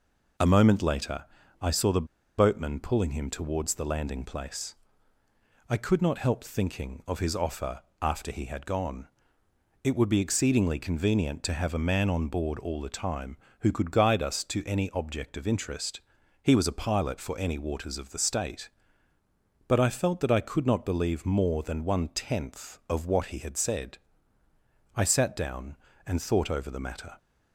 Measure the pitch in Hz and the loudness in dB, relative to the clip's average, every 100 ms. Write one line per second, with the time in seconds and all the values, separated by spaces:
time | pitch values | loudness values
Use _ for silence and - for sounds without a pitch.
0 | _ _ _ _ 87 98 110 98 82 71 | _ _ _ _ 6 8 8 8 2 0
1 | - 69 - - _ _ 90 - 104 92 | -4 -8 -10 -20 _ _ -2 2 4 2
2 | 80 _ _ - 107 - 76 73 - 120 | 0 _ _ 4 4 4 -4 -4 0 0
3 | 85 73 69 - 80 78 78 - 76 78 | 0 -2 -6 -6 -4 -2 -2 -4 -2 -2
4 | 73 67 64 73 69 - - - _ _ | -2 -6 -8 -10 -10 -10 -12 -14 _ _
5 | _ _ _ _ _ _ _ 120 - 180 | _ _ _ _ _ _ _ -4 2 2
6 | 175 - 131 113 - - 92 - 69 65 | 2 2 0 0 -2 -2 -2 -2 -8 -10
7 | - 90 85 82 85 - 67 64 _ _ | -8 -2 -2 0 -2 -2 -6 -8 _ _
8 | 80 78 - - 69 73 - 95 85 65 | -2 -2 -6 -8 -8 -8 -4 -4 -4 -8
9 | 65 _ _ _ _ _ _ _ 131 123 | -14 _ _ _ _ _ _ _ -2 2
10 | 110 104 92 - 131 127 92 76 - 82 | 4 4 2 2 4 4 4 0 -2 0
11 | 98 107 76 73 - 80 87 80 82 95 | 2 2 2 -2 -4 -2 -2 0 2 2
12 | 101 85 78 90 78 76 85 78 69 - | 2 2 0 -2 -2 -4 -4 -6 -6 -6
13 | 95 73 65 69 _ _ 113 - 87 110 | -4 -4 -8 -14 _ _ 0 2 0 4
14 | 107 110 71 - - 104 - 98 95 92 | 4 4 0 -4 -6 -6 -2 -2 0 -4
15 | 78 73 71 - 82 110 - 69 - - | -6 -8 -8 -6 -2 -2 -4 -8 -8 -10
16 | _ _ _ _ - 123 85 - - 104 | _ _ _ _ 4 4 4 -2 0 0
17 | 73 65 - 87 92 76 76 71 76 71 | 0 -6 -8 -4 -2 -2 -4 -6 -6 -10
18 | 69 82 - 117 78 - - _ _ _ | -10 -4 -2 -2 -4 -8 -16 _ _ _
19 | _ _ _ _ _ _ _ 123 123 - | _ _ _ _ _ _ _ 2 2 2
20 | 180 180 127 113 - 160 127 104 - 90 | -2 0 4 4 4 0 2 2 0 0
21 | 85 82 92 98 92 78 76 80 82 95 | 0 0 2 2 2 0 -2 -4 0 0
22 | 80 - - 107 67 - - - - 82 | -2 -6 -4 -4 -4 -10 -18 -18 -4 -4
23 | 85 92 - 67 76 71 - 80 64 - | 0 0 0 -10 -8 -4 -2 -4 -6 -14
24 | _ _ _ _ _ _ _ _ _ - | _ _ _ _ _ _ _ _ _ -2
25 | 98 - 123 - 73 64 65 73 _ _ | 2 2 0 -2 -6 -6 -12 -16 _ _
26 | - 87 - 104 80 76 67 65 65 - | -4 -4 2 2 2 -2 -4 -8 -8 -10
27 | - - _ _ _ | -14 -20 _ _ _